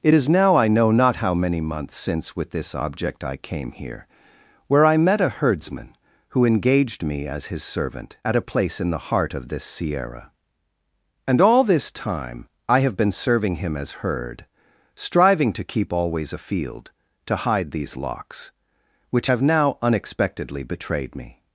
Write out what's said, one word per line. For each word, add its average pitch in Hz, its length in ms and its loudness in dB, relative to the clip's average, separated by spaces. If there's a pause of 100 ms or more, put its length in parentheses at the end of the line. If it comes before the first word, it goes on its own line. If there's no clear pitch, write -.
It 156 120 6
is 143 160 4
now 185 260 6
I 117 140 6
know 110 240 6
not 123 240 4
how 95 180 0
many 87 240 0
months 78 380 -6
since 82 380 -4
with 80 160 -6
this 80 220 -6
object 73 480 -6
I 67 140 -4
came 67 380 -8
here, 58 340 -12 (640)
where 143 160 6
I 156 120 4
met 185 220 4
a 175 100 2
herdsman 76 640 -4 (360)
who 123 160 2
engaged 120 580 2
me 73 240 -4
as 73 200 -8
his 78 180 -6
servant 62 580 -6
at 113 140 0
a 113 100 -2
place 98 320 -2
in 87 120 0
the 78 200 -6
heart 90 220 0
of 64 160 -8
this 73 160 -6
Sierra, 64 680 -8 (960)
and 127 140 4
all 240 240 6
this 180 260 2
time 62 560 -8 (220)
I 123 100 4
have 131 160 2
been 104 160 2
serving 104 460 0
him 80 180 -4
as 71 240 -8
herd, 60 460 -6 (500)
striving 175 560 4
to 85 140 -8
keep - 260 -2
always 85 400 -2
afield 71 600 -6 (340)
to 107 100 0
hide 95 360 -2
these 76 260 -6
locks - 540 -10 (600)
which 123 180 0
have 123 140 2
now 147 420 2
unexpectedly 90 840 -2
betrayed 73 500 -6
me. 62 260 -14 (140)